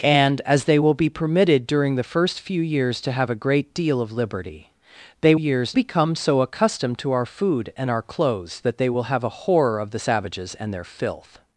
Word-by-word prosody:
And, 140 -1 +5
as 140 -1 +2
they 155 -2 +5
will 155 0 +4
be 155 +2 +1
permitted 160 -5 +3
during 140 -1 +1
the 125 - -1
first 175 +5 -1
few 185 -4 -3
years 135 -7 -1
to 135 - -3
have 130 -1 -1
a 120 - -2
great 140 +5 0
deal 150 -8 0
of 110 -2 -5
liberty, 100 -9 -7 0.5
they 155 0 +7
years 140 -6 0
become 170 -11 +1
so 150 -3 +2
accustomed 130 - -1
to 140 - -3
our 125 -2 0
food 130 - -2
and 130 -2 -3
our 115 -1 -1
clothes 95 - -3
that 120 0 -2
they 130 -1 +1
will 125 0 -1
have 130 0 -2
a 120 - -1
horror 155 - +1
of 105 0 -7
the 115 - -6
savages 100 -5 -3
and 105 -1 -8
their 90 -2 -9
filth. - - -8
135 Hz, 215 wpm, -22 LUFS, 120-155 Hz, 0.5 s, they